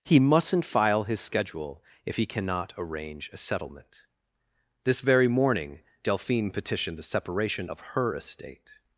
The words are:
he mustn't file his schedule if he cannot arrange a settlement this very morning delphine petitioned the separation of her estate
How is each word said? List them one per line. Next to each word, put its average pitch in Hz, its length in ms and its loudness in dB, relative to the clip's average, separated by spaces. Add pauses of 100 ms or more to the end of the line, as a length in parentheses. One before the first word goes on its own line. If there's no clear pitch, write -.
he 147 160 8
mustn't 156 460 4
file 107 380 2
his 107 160 -2
schedule 78 640 -4 (220)
if - 120 -4
he 113 80 2
cannot 92 520 -4
arrange 78 540 -8
a - 60 -12
settlement 71 680 -6 (800)
this 127 180 2
very 127 260 6
morning 120 540 0 (220)
delphine 110 480 0
petitioned - 460 -4
the 80 60 -8
separation 98 680 -2
of 80 140 -10
her 120 340 -2
estate - 640 -10 (180)